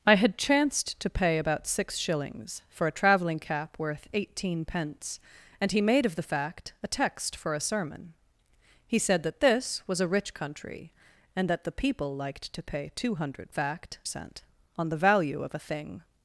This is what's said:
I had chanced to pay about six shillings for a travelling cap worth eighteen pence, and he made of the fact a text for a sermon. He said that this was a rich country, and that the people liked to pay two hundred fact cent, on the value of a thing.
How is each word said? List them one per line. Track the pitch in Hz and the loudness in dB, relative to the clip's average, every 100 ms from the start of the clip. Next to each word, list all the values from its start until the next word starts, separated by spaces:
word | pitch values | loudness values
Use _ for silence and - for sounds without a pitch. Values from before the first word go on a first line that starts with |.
I | - | 8
had | 208 220 - | 8 6 2
chanced | - 285 294 - - - | 4 4 4 0 -6 -6
to | 202 | -6
pay | - 180 160 | 2 2 4
about | 156 151 - | 2 -2 -2
six | - 190 | -4 -4
shillings | - - 156 139 - 110 - _ | -4 -2 -2 -2 -10 -12 -14 _
for | - 160 | -2 -2
a | |
travelling | - 196 196 170 160 | 4 4 6 4 -4
cap | - 151 156 - | -4 -4 -4 -6
worth | 156 151 - | -6 -6 -4
eighteen | 208 190 - 190 165 | -4 -4 -6 -4 -2
pence, | 160 175 151 - - - - - - - | -2 -4 -4 -6 -12 -12 -16 -20 -20 -4
and | 196 | 0
he | 208 | 2
made | 208 262 247 | 4 4 4
of | |
the | 160 | -2
fact | - 147 147 - - _ | -4 -4 -4 -8 -18 _
a | - | -8
text | - 247 - - | 0 0 0 -8
for | - 165 | -6 -4
a | 151 | -2
sermon. | - 214 156 165 175 - _ _ _ _ _ _ _ | -2 -2 -4 -8 -16 -20 _ _ _ _ _ _ _
He | 226 | 0
said | - 180 | 4 2
that | 160 - | 0 4
this | 285 233 - - | 4 4 0 -8
was | - 180 | -4 0
a | 180 | 2
rich | 202 - | 0 -2
country, | - 147 143 - - - _ - _ _ | -10 -10 -10 -12 -14 -16 _ -20 _ _
and | - 185 | -2 0
that | 170 | 0
the | - | -2
people | - 269 254 143 | -2 -2 -2 -4
liked | 139 139 - - | -4 -8 -8 -12
to | - | -12
pay | - 147 151 | -8 -8 -8
two | - 247 | -4 -2
hundred | 170 147 - - | -2 -4 -6 -8
fact | - 143 160 - - | -4 -4 -4 -12 -12
cent, | - - - - _ _ _ - | -10 -10 -12 -16 _ _ _ -6
on | 165 | -4
the | 156 | 2
value | 190 208 151 139 | 4 4 2 -4
of | 139 | -6
a | 151 | -8
thing. | - 151 151 175 _ _ | -6 -8 -6 -14 _ _